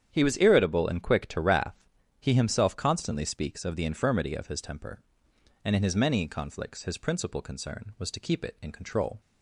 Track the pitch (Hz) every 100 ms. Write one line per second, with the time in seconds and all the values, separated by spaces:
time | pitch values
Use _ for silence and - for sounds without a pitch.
0 | _ - 139 131 208 170 90 85 80 85
1 | - 107 - - 82 87 - - _ _
2 | _ _ - 127 113 - 98 - 139 170
3 | - 73 76 - 73 - 90 82 82 80
4 | 131 110 71 - - 71 - 76 - -
5 | _ _ _ _ _ _ 107 101 98 90
6 | 143 120 78 - 73 - - - - -
7 | - 170 - 71 - 65 - - 104 -
8 | 92 - - 170 - - 78 - - 113
9 | 92 107 _ _